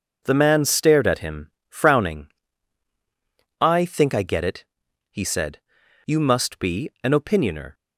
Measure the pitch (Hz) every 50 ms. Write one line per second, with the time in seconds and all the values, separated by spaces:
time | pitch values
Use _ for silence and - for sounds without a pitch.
0 | _ _ _ _ _ - 131 143 147 151 156 151 147 - - - - 160 151 147
1 | 117 98 80 - - 80 76 76 76 _ _ _ _ _ - - - 156 143 123
2 | 101 85 80 76 73 _ _ _ _ _ _ _ _ _ _ _ _ _ _ _
3 | _ _ _ _ _ _ _ _ _ _ _ _ 143 160 170 175 175 170 - -
4 | 151 139 - 110 98 - 95 82 80 95 - - _ _ _ _ _ _ _ _
5 | _ _ _ 101 92 - - 92 80 73 71 _ _ _ _ _ _ _ _ _
6 | _ - 151 156 151 135 123 123 - - - _ - 90 85 98 147 - _ _
7 | - 127 143 151 _ - 214 202 147 95 78 76 71 65 - _ _ _ _